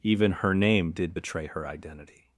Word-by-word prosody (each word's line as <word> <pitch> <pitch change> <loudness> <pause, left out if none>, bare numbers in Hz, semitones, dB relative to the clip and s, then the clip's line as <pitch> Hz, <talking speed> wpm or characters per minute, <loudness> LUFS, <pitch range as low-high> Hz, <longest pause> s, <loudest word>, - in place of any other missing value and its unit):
Even 105 -1 +3
her 95 +1 0
name 100 -3 +3
did 85 0 -5
betray 80 -2 -7
her - - -8
identity. 75 -1 -15
95 Hz, 175 wpm, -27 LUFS, 80-105 Hz, -, Even